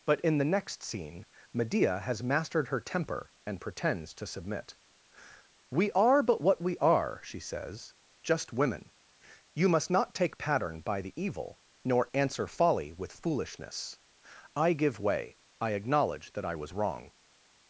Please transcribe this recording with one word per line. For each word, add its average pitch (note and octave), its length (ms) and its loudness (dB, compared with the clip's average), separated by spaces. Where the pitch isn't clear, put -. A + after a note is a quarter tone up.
But D3+ 180 2
in D#3 180 4
the C#3+ 60 4
next F#3+ 360 -2
scene E2+ 460 -10
Medea A#2+ 460 2
has A#2+ 240 -4
mastered D3 460 0
her B2 120 -2
temper - 500 -6
and G2+ 160 -6
pretends G2 540 -4
to - 100 -8
submit.' G2 540 -8
We F#3 200 2
are B3+ 320 6
but A3+ 180 2
what F3+ 180 4
we F3 200 -2
are,' G#2+ 420 4
she - 180 -12
says,' E2 540 -10
just - 280 0
women. A#2 380 0
You F3 160 2
must E3 220 2
not F#3 240 2
take - 240 0
pattern F#2 420 -2
by G2+ 200 -2
the F#2 140 -8
evil F#2 460 -6
nor B2 320 4
answer C3+ 320 2
folly A2 440 2
with F2 200 -8
foolishness. - 880 -6
I E3+ 180 2
give C#3+ 260 0
way: E2+ 380 0
I A2+ 140 -2
acknowledge G#2 600 0
that G2 120 -6
I E2+ 100 -2
was D2+ 180 -8
wrong.' F2+ 400 -4